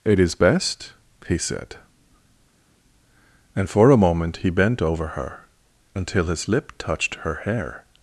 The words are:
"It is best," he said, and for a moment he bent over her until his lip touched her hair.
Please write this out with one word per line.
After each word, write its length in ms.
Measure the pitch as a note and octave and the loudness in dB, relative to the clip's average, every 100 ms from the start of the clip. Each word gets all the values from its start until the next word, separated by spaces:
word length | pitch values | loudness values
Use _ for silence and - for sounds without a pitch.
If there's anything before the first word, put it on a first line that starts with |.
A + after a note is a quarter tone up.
"It 160 | A2 G2 | 2 4
is 160 | F2+ | 2
best," 580 | - F2+ E3+ - - - _ _ _ - | 4 2 2 -2 -8 -16 _ _ _ -6
he 100 | E2+ | -4
said, 380 | - G1+ - - _ _ _ _ _ _ _ _ _ _ _ _ _ _ _ _ _ | -4 -8 -12 -20 _ _ _ _ _ _ _ _ _ _ _ _ _ _ _ _ _
and 160 | - G2 | -6 -2
for 200 | G#2 A#2+ | 4 6
a 80 | C3 | 8
moment 400 | F#2 E2+ E2 - | 4 2 -4 -2
he 120 | F#2+ | -2
bent 320 | F2+ G2 B2 | 2 0 0
over 260 | D#2+ E2 D#2 | -2 -2 -6
her 400 | - C2 - _ _ _ _ _ | -8 -10 -12 _ _ _ _ _
until 320 | G2 F2+ G2 E2+ | -8 -4 -2 -2
his 220 | E2 - | -4 -2
lip 240 | A#2 - _ | -2 -4 _
touched 380 | - D#2 - - | -6 -4 -6 -6
her 200 | E2 D#2 | -8 -6
hair. 420 | - A2+ C#2 - _ _ | -6 -4 -6 -12 _ _